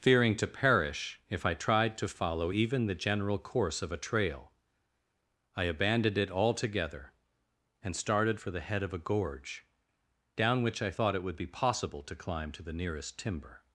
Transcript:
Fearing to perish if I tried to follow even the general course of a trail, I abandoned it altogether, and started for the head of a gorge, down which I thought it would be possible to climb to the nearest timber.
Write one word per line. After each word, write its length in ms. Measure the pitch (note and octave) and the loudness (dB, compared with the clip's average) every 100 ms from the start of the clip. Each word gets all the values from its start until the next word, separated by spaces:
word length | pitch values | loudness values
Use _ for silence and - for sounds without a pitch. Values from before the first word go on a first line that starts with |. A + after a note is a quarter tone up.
Fearing 340 | C3 B2+ A#2 G#2 | 8 8 6 2
to 100 | G2 | -2
perish 720 | - C3+ A2+ D2 D2 - - _ | 2 4 4 2 -4 -10 -12 _
if 160 | F2+ | -2
I 80 | F#2 | 0
tried 420 | E2+ - A2 A2+ A2 | 0 2 4 4 0
to 80 | G2+ | -6
follow 440 | - F2+ E2 E2 | -2 -2 0 0
even 360 | G2+ A2+ C3 A2 | 2 0 2 0
the 80 | |
general 440 | F2 G#2 G#2 G2+ G2+ | 0 0 0 0 -2
course 440 | - B2+ F2+ - | -2 0 0 -2
of 100 | F2 | -6
a 60 | E2 | -6
trail, 560 | - A2 F#2+ C2+ - _ _ _ _ _ _ _ _ _ _ - | -2 0 0 -4 -14 _ _ _ _ _ _ _ _ _ _ -2
I 80 | |
abandoned 520 | F2 D#2+ G2 A#2 A2 G2+ | -2 0 2 4 2 2
it 140 | G2 | 0
altogether, 800 | F#2 A2 A#2 A#2 G2+ D#2+ C#2+ C#2+ _ _ _ _ _ _ _ | 2 2 2 -2 -2 -4 -6 -16 _ _ _ _ _ _ _
and 120 | G2 | -8
started 460 | E2+ - G#2 A2 A2 | -6 0 2 2 -2
for 140 | - | -6
the 80 | F2+ | -8
head 240 | - G#2 | -4 -4
of 100 | F#2+ | -2
a 60 | F2+ | -6
gorge, 640 | - G#2 E2+ C#2+ - - _ _ _ _ _ _ _ - | -2 -2 -2 -8 -12 -14 _ _ _ _ _ _ _ 0
down 260 | A2+ B2+ | 2 4
which 220 | A#2 - | 0 0
I 80 | G#2 | -4
thought 260 | F2+ G#2+ F#2+ | 0 0 2
it 80 | |
would 140 | F#2 E2+ | -4 -6
be 80 | E2+ | -8
possible 560 | - B2+ A#2 E2 D2 | 0 0 0 -4 -6
to 120 | - | -10
climb 380 | F2+ - E2 D#2 | -10 -6 -4 -6
to 100 | - | -8
the 120 | D#2+ | -8
nearest 440 | D#2+ F2+ D2+ - - | -6 -4 -6 -10 -8
timber. 440 | A2+ E2 - - _ | -6 -6 -8 -20 _